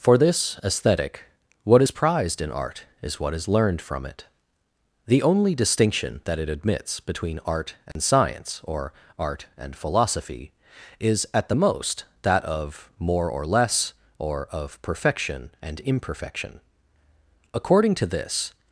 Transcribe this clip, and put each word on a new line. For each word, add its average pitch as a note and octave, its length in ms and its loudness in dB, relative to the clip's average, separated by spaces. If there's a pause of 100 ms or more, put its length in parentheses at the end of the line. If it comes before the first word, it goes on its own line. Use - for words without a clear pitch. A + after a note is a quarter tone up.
For B2 160 8
this E3 460 2
Aesthetic, F#2 600 0 (380)
what B2 200 8
is C3+ 100 2
prized D3+ 480 -2
in D2+ 140 -4
art C2 320 -6 (160)
is - 180 -8
what D2 140 -2
is F2 160 -6
learned G2 320 4
from C2+ 240 -8
it. - 220 -16 (800)
The B2 140 4
only F#3+ 340 4
distinction G2+ 680 2
that E2 160 -2
it D#2 80 -2
admits D2+ 540 -4
between E2 440 -6
art E2 300 -4 (100)
and - 160 -10
science, - 640 0
or D2 300 -8 (240)
art D2 300 -6 (100)
and C2 180 -12
philosophy, D#2 760 -2 (480)
is A2 320 0
at A2+ 160 0
the G#2 60 2
most B2+ 500 0 (180)
that F#2 240 2
of D#2 540 -8
more F2 320 0
or C#2+ 120 -6
less, A2+ 500 0 (260)
or D2 320 -4
of D2+ 320 -8
perfection D#2 680 -2 (140)
and - 180 -8
imperfection. - 760 -6 (920)
According F#3+ 440 4
to G#2 100 0
this - 480 -6 (180)